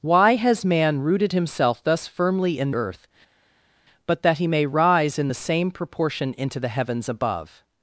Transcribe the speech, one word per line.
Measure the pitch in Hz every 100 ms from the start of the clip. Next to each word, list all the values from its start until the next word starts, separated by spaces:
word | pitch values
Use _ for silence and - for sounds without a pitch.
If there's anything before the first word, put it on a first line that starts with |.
Why | 151 175 208
has | 240 240 233
man | 185 165 156 147
rooted | 143 185 202
himself | 180 170 - 127 117
thus | - 160 -
firmly | - 180 190 185 151
in | 139
earth, | 120 104 90 _ _ _ _ _ _ _ _ _ _
but | - 170
that | 170 156
he | 170
may | 156 147
rise | 151 175 175 151 147
in | 143
the |
same | 123 - 165 180
proportion | - 165 - 160 - 135 123
into | 135 135
the | 123
heavens | 117 123 120 117
above? | 113 117 87 80 - _ _